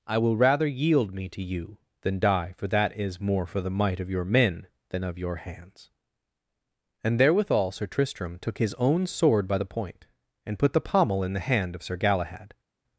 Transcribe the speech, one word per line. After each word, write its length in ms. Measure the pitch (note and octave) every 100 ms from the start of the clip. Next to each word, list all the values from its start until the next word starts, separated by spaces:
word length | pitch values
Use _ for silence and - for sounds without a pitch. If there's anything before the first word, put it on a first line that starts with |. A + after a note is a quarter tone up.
| -
I 100 | A2+
will 200 | A#2 A2
rather 300 | B2+ C#3+ D#3
yield 460 | B2+ D#3 D3+ G#2
me 160 | F#2+ F#2
to 140 | -
you 340 | F2+ F2+ E2+ G#2 _ _
than 180 | G2 F#2+
die 340 | G2+ F#2+ F2 -
for 120 | G2
that 280 | G#2 G#2 G#2
is 240 | G2+ F2+
more 260 | G2 G2 E2+
for 160 | G2+
the 80 | F#2
might 300 | F#2+ G#2 F2+
of 100 | F#2
your 140 | F#2
men 440 | F2+ B2 A2+ E2+ F#2 _ _
than 140 | F#2+
of 140 | F#2 F2
your 180 | F2+ F2
hands. 540 | - E2+ F2 - - _ _ _ _ _ _ _ _ _ _ _
And 160 | A2+ A#2
therewithal 520 | C3+ F#3 G3+ A#2 F#2+
Sir 140 | - G#2
Tristram 520 | - C#3 - F2+ F2
took 200 | - -
his 160 | A2
own 320 | - B2 E3+ F#3
sword 420 | - D#3+ G#2+ F#2+
by 100 | G2
the 100 | G2
point, 400 | - G2+ - - _ _ _ -
and 120 | G#2+
put 160 | C#3+
the 60 | D#3
pommel 440 | - G3 C#3 F#2+
in 100 | F#2
the 60 | G2
hand 360 | B2+ A#2+ F#2 F2
of 80 |
Sir 140 | - F2+
Galahad. 580 | G#2 F#2+ E2+ F2+ G2 - _ _ _